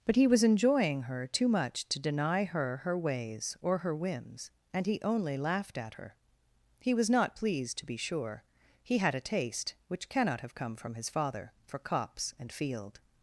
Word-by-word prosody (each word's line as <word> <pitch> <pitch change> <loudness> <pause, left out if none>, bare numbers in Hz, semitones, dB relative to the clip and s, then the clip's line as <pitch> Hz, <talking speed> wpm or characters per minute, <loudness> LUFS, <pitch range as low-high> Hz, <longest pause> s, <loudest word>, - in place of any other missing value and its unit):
But 225 - +3
he 265 +2 +9
was 245 -2 +7
enjoying 220 - +5
her 125 0 -6
too 250 - +3
much 210 -7 +1
to 145 - +1
deny 155 +6 +1
her 150 -10 -2
her 175 +6 -2
ways 120 -10 -3
or 185 +1 +1
her 170 -3 -2
whims, 150 -8 -6 0.2
and 185 0 -1
he 210 -1 0
only 200 -10 0
laughed 180 +8 -2
at 110 -2 -7
her. - - -14 0.6
He 255 - +2
was 235 -2 +3
not 240 -3 +4
pleased, 150 - -2
to - - -5
be 120 - -6
sure. 115 - -4 0.4
He 245 -1 +2
had 185 -8 +3
a 130 - -3
taste, 130 - -2
which 180 - -6
cannot 245 - +1
have 120 - -12
come 115 -1 -6
from 115 0 -9
his 115 0 -4
father, 150 -3 -3
for - - -8
copse - - -3
and 120 - -11
field. 115 -9 -6
160 Hz, 195 wpm, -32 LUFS, 125-205 Hz, 0.6 s, he